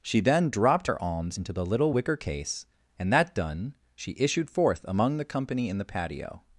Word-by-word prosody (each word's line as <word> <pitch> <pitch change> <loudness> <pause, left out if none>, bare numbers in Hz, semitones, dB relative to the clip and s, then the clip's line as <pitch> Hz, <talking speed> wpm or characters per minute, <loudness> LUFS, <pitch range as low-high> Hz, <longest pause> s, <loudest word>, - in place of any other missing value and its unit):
She 115 - +2
then 155 +8 +4
dropped 110 -6 +4
her - - -1
alms 85 +1 -4
into 95 -3 -7
the 90 - -2
little 130 - +2
wicker 130 +5 +1
case, 70 - -5 0.3
and 95 +2 -1
that 170 +1 +5
done, 95 - -4 0.2
she - - -9
issued 145 +4 +1
forth 175 - +2
among 110 +10 +1
the 150 - -4
company 130 -3 -3
in 95 - -4
the 100 - -4
patio. 100 - -7
120 Hz, 200 wpm, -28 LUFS, 90-145 Hz, 0.3 s, that